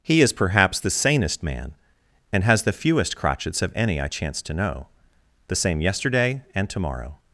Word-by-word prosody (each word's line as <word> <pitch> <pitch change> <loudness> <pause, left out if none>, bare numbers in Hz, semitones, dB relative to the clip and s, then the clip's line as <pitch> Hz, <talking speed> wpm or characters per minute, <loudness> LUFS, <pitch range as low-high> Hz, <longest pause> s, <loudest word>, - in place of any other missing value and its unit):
He 160 -1 +5
is 130 -5 +6
perhaps 95 -1 +3
the 100 - -2
sanest 135 +5 +2
man 65 -7 -8 0.6
and 95 -2 +1
has 110 0 +5
the 110 - +1
fewest 155 +8 0
crotchets - - -2
of - - -2
any 110 -9 0
I 70 - -3
chance - - -5
to - - -9
know; - - -4 0.6
the 95 - -4
same 90 -5 +1
yesterday 125 +7 +1
and 95 +1 -2
tomorrow. 70 -6 -7
100 Hz, 180 wpm, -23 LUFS, 85-120 Hz, 0.6 s, is